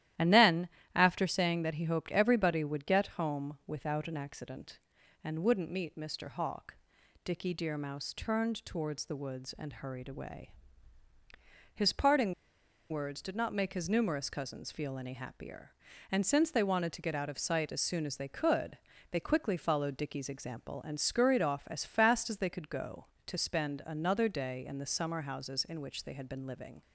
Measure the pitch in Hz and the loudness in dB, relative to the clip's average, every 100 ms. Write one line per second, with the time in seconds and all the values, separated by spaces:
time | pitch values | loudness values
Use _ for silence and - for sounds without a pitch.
0 | _ - 165 214 208 165 175 - _ - | _ 2 8 10 10 6 -2 -10 _ 6
1 | 180 - 185 - 170 170 160 151 165 165 | 6 6 0 2 2 2 0 -2 0 0
2 | - - 214 240 185 160 147 147 - 190 | 2 4 6 6 4 2 0 -2 4 4
3 | 202 - 156 147 143 147 - 151 156 151 | 4 -2 -2 -2 -4 -8 -8 -6 -2 -2
4 | 160 156 143 - - 135 - - _ _ | -2 -6 -8 -10 -12 -12 -14 -18 _ _
5 | _ _ 160 160 196 214 151 185 170 - | _ _ -6 0 2 2 0 -4 -6 -6
6 | 156 - - - 151 - - - _ _ | -8 -8 -8 -2 -4 -4 -14 -20 _ _
7 | _ _ - 170 185 165 160 151 143 143 | _ _ -6 -2 -2 -2 -2 -2 -6 -6
8 | - - - 220 226 220 - 175 151 147 | -8 -6 -2 0 0 -2 -6 -4 -2 -4
9 | - 143 139 131 131 - 151 - 135 127 | -6 -4 -4 -6 -10 -10 -10 -8 -8 -8
10 | 127 135 131 - - - - - - - | -8 -10 -10 -10 -14 -20 -20 -20 -20 -20
11 | - - _ - - - - - 208 - | -20 -20 _ -20 -20 -20 -20 0 0 4
12 | 277 294 208 175 _ _ _ _ _ 156 | 6 6 4 -2 _ _ _ _ _ -4
13 | 143 139 - 190 233 202 190 185 165 220 | -4 -6 -8 -4 -2 0 -2 -2 0 2
14 | 214 147 - - 135 - - - 143 131 | 2 0 -4 -6 -6 -8 -10 -6 -6 -4
15 | 127 127 127 - 127 - - _ - - | -6 -8 -10 -10 -14 -14 -16 _ -20 -20
16 | - 190 196 294 320 240 196 185 170 - | -2 0 4 4 4 4 2 2 0 -2
17 | 165 147 143 139 - 165 156 - - 170 | -4 -4 -4 -6 0 0 0 -2 -2 -2
18 | 151 - 139 - 320 175 - - _ - | -2 -4 -8 0 2 2 0 -12 _ -20
19 | - 175 - 311 - 180 - 151 143 135 | -6 -4 2 2 2 0 2 2 0 -2
20 | 147 143 135 135 127 120 - - - 147 | -4 -4 -8 -8 -8 -8 -8 -8 -6 -2
21 | - - 254 254 156 139 - - - - | 0 4 4 4 2 0 -6 -8 -4 4
22 | 220 240 - 208 180 - 151 135 - - | 4 4 -2 -2 -4 -4 -6 -6 -6 -10
23 | - _ - 185 - 165 151 143 - 151 | -16 _ -10 -6 -2 0 0 -4 -6 -2
24 | 170 202 226 151 131 127 131 139 139 - | 0 2 2 0 -4 -6 -6 -6 -4 -2
25 | 165 165 143 135 135 135 - 160 139 - | -2 -2 -4 -6 -6 -4 -4 -6 -8 -8
26 | - 135 131 135 135 123 131 143 _ | -10 -10 -8 -8 -8 -8 -12 -16 _